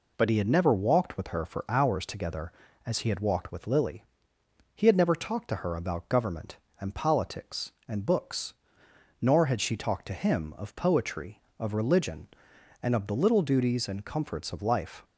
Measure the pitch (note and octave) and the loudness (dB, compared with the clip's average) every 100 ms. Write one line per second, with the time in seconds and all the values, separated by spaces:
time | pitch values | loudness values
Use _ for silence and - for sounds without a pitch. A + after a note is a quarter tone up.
0 | _ - A2 G#2+ G2+ D#3+ F3 G2+ G#2+ E3 | _ 0 2 4 4 4 6 4 4 2
1 | - - - E2+ - - - B2 C#3+ F#2 | 2 -8 -4 -4 -4 -8 -2 2 2 0
2 | - G2+ F2+ E2 D#2+ _ - _ - A2+ | -6 -6 -6 -4 -8 _ -20 _ -8 -4
3 | A#2+ F#2+ G#2 F2 - F2 - C#3 G#2+ F2 | -2 0 0 0 -4 -10 -2 0 0 -6
4 | _ _ _ _ _ _ _ - A3 F#3 | _ _ _ _ _ _ _ 4 4 6
5 | E3+ D#3+ - A3+ - G2+ F2+ E2+ F2 E2+ | 4 2 -2 -6 -4 -4 -4 -4 -4 -4
6 | - B2+ G2+ E2 - - _ _ G2 - | 0 0 0 -6 -10 -18 _ _ -10 -2
7 | D#3 C#3+ - - - - - _ - G#2+ | 2 2 0 -8 -10 -12 -12 _ -8 -4
8 | G#2+ C#3 - - - _ _ _ _ _ | 0 0 0 -10 -10 _ _ _ _ _
9 | _ _ A#2+ D3+ D3+ A#2+ - A2 - F#2+ | _ _ 4 4 4 0 -2 -2 -2 -4
10 | - F#2+ G#3 A#2+ D#2 - G2 - F3+ D#3 | -6 -2 0 0 -2 -8 -12 -2 2 2
11 | - - D#2 - _ _ A2 G#2+ A2+ F3+ | 0 -8 -10 -14 _ _ -4 -2 2 2
12 | - D#2 - - - - - - A#2+ A#2+ | 2 -8 -14 -20 -20 -20 -20 -6 0 0
13 | G2 G#2+ G3 A3 C#3 C3+ B2 B2 G#2+ G2+ | 0 0 4 2 2 2 2 0 -4 -6
14 | - D3+ D3+ D#2 - D#2 G2+ A#2 D#2+ - | -6 -6 -4 -6 -8 -4 0 0 -2 -14
15 | - | -20